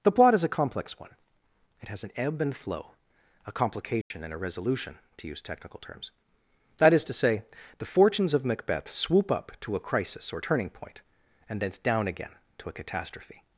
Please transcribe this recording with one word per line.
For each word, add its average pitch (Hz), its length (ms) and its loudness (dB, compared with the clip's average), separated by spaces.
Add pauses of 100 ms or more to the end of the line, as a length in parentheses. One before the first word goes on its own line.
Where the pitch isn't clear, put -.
The 202 80 6
plot 247 220 8
is 180 100 2
a 160 60 0
complex - 500 -4
one; - 120 -18 (680)
it 98 100 -16
has 101 140 -10
an 101 140 -12
ebb 147 240 -2
and 143 140 -2
flow, - 380 -8 (520)
a 107 60 -12
complication 110 720 -4
and 80 100 -10
a 80 40 -8
resolution, 92 580 -4 (220)
to - 100 -14
use 76 160 -10
technical - 360 -12
terms. - 300 -14 (720)
That 160 120 10
is 165 120 6
to - 100 -4
say, 110 300 2 (340)
the - 80 -10
fortunes 190 480 4
of 135 100 2
Macbeth 110 460 -2
swoop - 420 2
up - 200 -2 (100)
to 104 140 -4
a 92 40 0
crisis - 540 -4
or 82 80 -8
turning 113 300 -2
point, - 320 -16 (480)
and 107 100 -6
thence 98 180 -4
down 110 300 0
again - 240 -6 (280)
to - 100 -10
a 82 40 -10
catastrophe. - 720 -10 (140)